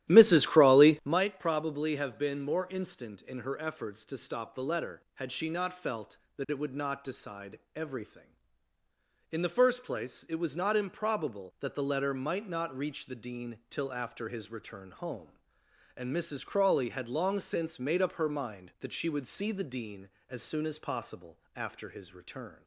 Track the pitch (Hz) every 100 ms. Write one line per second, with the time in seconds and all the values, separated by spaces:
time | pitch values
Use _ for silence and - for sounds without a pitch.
0 | - 190 214 160 - 160 139 135 151 151
1 | 143 170 202 - 170 156 156 147 156 143
2 | 139 110 143 143 139 170 180 190 185 -
3 | 113 101 - 127 120 139 160 - 110 101
4 | - 131 - 127 113 - 135 165 113 82
5 | _ - 131 - 160 170 180 175 143 117
6 | 107 - _ - 135 139 147 135 143 139
7 | - 120 120 101 101 98 _ 156 156 131
8 | 104 85 80 _ _ _ _ _ _ _
9 | _ _ _ 165 175 - 254 - - 120
10 | 120 - - 165 165 143 196 214 202 -
11 | 214 214 147 101 92 _ 135 - 139 139
12 | 139 135 135 190 220 165 165 131 151 143
13 | - 120 123 120 120 110 _ - 135 123
14 | 117 - 110 120 104 110 - 104 95 -
15 | 175 113 80 - _ _ _ _ - -
16 | 127 160 - 139 - 196 196 156 123 131
17 | 120 139 185 202 - 175 165 - 131 175
18 | 185 - 156 147 123 101 90 _ - -
19 | 170 147 127 - 208 196 151 127 110 101
20 | 98 _ _ 123 - 156 156 151 - 123
21 | - 95 87 82 _ 123 113 - 101 104
22 | 92 90 - 135 113 78